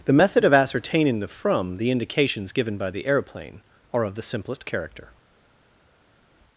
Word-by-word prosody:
The 135 - +3
method 195 - +6
of - - +6
ascertaining 135 -1 +3
the 100 - -6
from 90 0 -2
the 115 +4 -1
indications 120 -4 -1
given 115 -4 -2
by 95 -1 -5
the 95 - -9
aeroplane 140 +1 -3 0.3
are 120 -2 +1
of 100 -3 -6
the - - -9
simplest - - -3
character. - - -8
125 Hz, 155 wpm, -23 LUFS, 100-140 Hz, 0.3 s, method